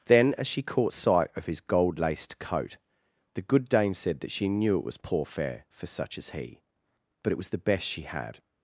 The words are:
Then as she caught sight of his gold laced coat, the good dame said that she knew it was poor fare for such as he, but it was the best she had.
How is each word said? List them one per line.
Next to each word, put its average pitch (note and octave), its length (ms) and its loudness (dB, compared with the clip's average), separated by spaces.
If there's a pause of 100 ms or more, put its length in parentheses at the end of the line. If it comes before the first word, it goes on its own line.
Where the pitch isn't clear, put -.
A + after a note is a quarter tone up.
Then A#2+ 320 8
as C3 100 -4
she - 140 -6
caught - 320 0
sight F2+ 420 2
of - 100 -8
his E2 160 -4
gold F2+ 380 2
laced D#2+ 400 -4
coat, - 380 -4 (560)
the F#2+ 80 -6
good C3 280 2
dame G#2 240 4
said E2+ 260 -2
that - 120 -8
she G2 180 0
knew G#2 280 2
it - 60 -2
was - 140 -8
poor D#2 280 -2
fare C2 440 -6
for - 180 -12
such - 300 -6
as - 140 -10
he, B1+ 300 -12 (640)
but G2+ 100 0
it E2 60 0
was F2+ 120 -8
the G2+ 80 -2
best G2 280 0
she - 160 -6
had. A1+ 380 -10 (240)